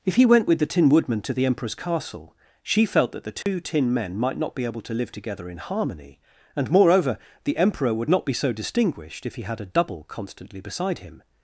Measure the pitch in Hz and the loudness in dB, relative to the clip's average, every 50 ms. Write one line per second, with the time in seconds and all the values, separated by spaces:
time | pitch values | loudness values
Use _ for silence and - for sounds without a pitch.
0 | _ 196 175 233 262 220 233 233 233 - 170 160 156 - - 185 165 139 143 165 | _ 2 4 4 6 8 6 6 6 2 2 2 2 0 2 4 6 6 6 6
1 | - - 113 107 - - 120 131 131 131 123 - 131 107 - - - 175 170 156 | 4 2 -4 -4 -4 -4 -2 -2 0 0 -2 -2 -6 -8 -8 -8 -6 -4 -4 -4
2 | - - - 82 78 85 _ _ _ _ _ _ _ - - 214 226 - - 170 | -6 -8 -14 -14 -16 -18 _ _ _ _ _ _ _ -2 2 2 2 4 4 2
3 | 127 120 - 104 _ 107 - - - 202 190 180 - - - 151 131 120 123 123 | 2 2 -4 -10 _ -10 -12 -4 -4 -2 -2 -2 -4 -2 0 2 2 2 0 0
4 | 104 90 90 104 120 131 - 151 156 - _ - 123 120 113 117 - - 113 117 | -2 -4 -4 -2 -2 -2 -2 -4 -6 -6 _ -6 -6 -4 -6 -8 -8 -6 -4 -4
5 | 123 113 - 110 - 113 101 92 90 90 87 85 - - 185 220 208 139 92 76 | -4 -4 -8 -10 -8 -8 -8 -8 -10 -12 -12 -12 -8 -6 -4 -4 -2 -4 -6 -8
6 | 71 69 - _ _ _ _ _ _ _ _ 151 131 107 151 196 196 170 180 196 | -14 -20 -20 _ _ _ _ _ _ _ _ -6 -2 2 4 6 6 8 6 4
7 | 151 135 110 - _ - _ _ _ 151 - 151 175 208 - - 139 120 113 113 | 2 0 -4 -4 _ -20 _ _ _ -4 0 2 2 0 2 0 -2 0 0 0
8 | 117 135 175 180 - 143 127 - - 131 117 107 98 - - 240 233 185 131 - | 2 2 0 2 2 -2 -4 0 -2 -2 -2 -2 -8 -4 0 0 0 0 0 -4
9 | 78 85 - - - 120 - 127 104 101 113 - 104 92 _ 170 170 - 98 78 | -12 -14 -16 -10 -10 -10 -8 -8 -8 -6 -6 -8 -8 -2 _ 0 0 0 -6 -12
10 | 76 _ - - 104 101 - - 92 - - 98 92 101 - - 180 196 175 - | -12 _ -10 -10 -10 -10 -12 -16 -16 -14 -14 -12 -12 -12 -6 -4 -4 -4 -4 -4
11 | - 82 78 82 _ _ _ _ | -8 -16 -18 -20 _ _ _ _